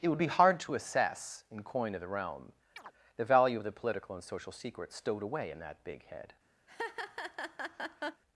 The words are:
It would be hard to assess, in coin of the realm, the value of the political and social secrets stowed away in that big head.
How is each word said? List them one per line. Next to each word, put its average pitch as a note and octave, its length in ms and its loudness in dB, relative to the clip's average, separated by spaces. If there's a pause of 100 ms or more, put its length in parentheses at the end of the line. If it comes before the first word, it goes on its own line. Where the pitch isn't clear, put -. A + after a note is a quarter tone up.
It E3+ 80 2
would D3+ 80 2
be E3 100 2
hard F3+ 340 8
to - 120 -4
assess, - 760 0
in G#2+ 100 -8
coin A2+ 320 -2
of F2+ 80 -4
the F2 60 -6
realm, F2 460 -4 (640)
the A#2 100 -2
value B2+ 320 8
of G#2+ 80 -4
the G#2 80 -4
political G2+ 440 -4
and F2+ 80 -10
social F#2 280 -8
secrets - 460 -10
stowed G#2 260 -2
away A2+ 260 -4
in D2+ 100 -10
that D#2 260 -12
big D#2 220 -10
head. - 260 -14 (2000)